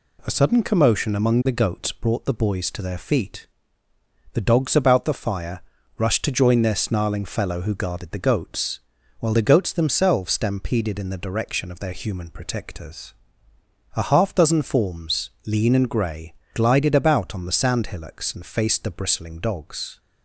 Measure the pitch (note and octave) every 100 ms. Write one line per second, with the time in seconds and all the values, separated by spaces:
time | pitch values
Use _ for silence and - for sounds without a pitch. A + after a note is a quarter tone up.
0 | _ - - - - A#3+ - F#3 C#3 G#2+
1 | - G2+ A2 A#2+ C3 A#2+ G2+ - - -
2 | A2+ A2+ - B2 G#2+ F#2+ - - F#2 F2+
3 | - C#3+ G2 - - _ _ _ _ _
4 | _ _ - A2 G2 B2 C3+ D3+ C3 B2+
5 | - C#3+ - F#2+ E2+ F2+ - _ _ -
6 | A2+ - - B2+ B2 B2 A2+ G2+ - G#2+
7 | G#2+ G#2 G2+ - F#2+ F2 F#2+ G2+ F#2 F2
8 | F2 G2 C3+ G#2+ - - - - _ _
9 | _ - A2+ A2 G#2+ D#3 - - D#3 -
10 | F#3+ A#2 F2+ - A2 G2+ - A#2+ G#2+ G2
11 | F#2+ F#2 F#2+ G2+ - - F2+ F2 F#2+ F2+
12 | G#2+ F#2 E2 - F2 A2+ - - D2+ -
13 | - _ _ _ _ _ _ _ _ -
14 | - D3+ G3 - D3+ D#3+ - C3 G2 E2+
15 | D#2+ - - _ A2 G#2+ A2+ C3 B2+ A2+
16 | F2+ D#2 D#2+ - _ A#2 A2+ C3+ D3 C#3
17 | D#3 C3+ F2+ F#2 F2 - C3 B2 G#2+ F2
18 | D#2+ - - - - - A2 - G#2 -
19 | F#2+ - E2 E2 A2+ F2 D2+ - - -
20 | _ _